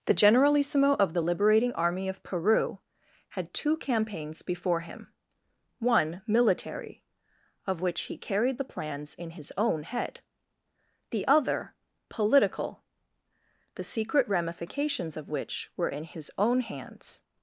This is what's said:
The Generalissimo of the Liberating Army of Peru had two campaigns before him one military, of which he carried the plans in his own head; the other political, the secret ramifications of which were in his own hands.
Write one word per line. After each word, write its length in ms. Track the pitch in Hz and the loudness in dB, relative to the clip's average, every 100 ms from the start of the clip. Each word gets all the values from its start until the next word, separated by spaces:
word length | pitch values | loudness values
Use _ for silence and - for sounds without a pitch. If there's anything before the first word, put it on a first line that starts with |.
The 80 | - | 2
Generalissimo 800 | 175 202 240 285 294 277 285 277 | 4 6 6 6 4 4 4 4
of 180 | 285 190 | 4 2
the 80 | 170 | 2
Liberating 540 | 160 175 208 214 247 | 0 2 4 4 2
Army 340 | - 170 180 190 | 0 -2 0 -4
of 140 | 190 | -6
Peru 560 | - 180 175 208 143 190 _ _ _ _ _ | -6 -2 2 2 2 -6 _ _ _ _ _
had 220 | - 175 | -8 -4
two 240 | - 294 311 | -2 0 0
campaigns 680 | - 233 220 185 151 156 | 0 0 0 -4 -6 -6
before 380 | - 175 185 165 | -4 -2 0 0
him 320 | 165 - - _ _ _ _ _ _ _ | -2 -12 -14 _ _ _ _ _ _ _
one 440 | 233 214 156 175 - | 2 2 0 -6 0
military, 800 | 220 233 180 160 113 - - _ _ _ _ _ _ - | 2 4 2 -2 -8 -10 -14 _ _ _ _ _ _ -6
of 140 | 175 | -2
which 220 | 180 - | -2 -2
he 140 | - 185 | -8 -10
carried 420 | - 202 247 262 | -4 0 0 -2
the 80 | |
plans 500 | 262 - 151 147 147 | -6 -6 -6 -6 -6
in 160 | - 165 | -6 -8
his 220 | 160 - - | -6 -6 -2
own 260 | 160 160 | 0 0
head; 380 | 151 240 165 - _ _ _ _ _ _ _ _ _ | -4 -4 -6 -8 _ _ _ _ _ _ _ _ _
the 160 | 220 - | -4 2
other 480 | 302 233 139 190 _ _ _ _ | 2 2 -4 -6 _ _ _ _
political, 760 | - 214 277 202 - - - _ _ _ _ _ _ _ _ _ | -2 4 4 4 -2 -6 -8 _ _ _ _ _ _ _ _ _
the 100 | - | -4
secret 420 | 185 226 220 294 - | -2 0 2 2 2
ramifications 880 | 185 170 165 170 - 294 - 165 156 | 0 0 -6 -8 -2 -2 -2 -4 -6
of 120 | 156 | -4
which 420 | 147 117 - - - | -4 -4 -10 -10 -4
were 120 | 170 | -2
in 160 | 147 | -2
his 260 | 160 165 147 - | -8 -6 -6 0
own 220 | 226 254 | 2 2
hands. 640 | 233 139 120 - - - _ _ | -2 -8 -8 -8 -8 -8 _ _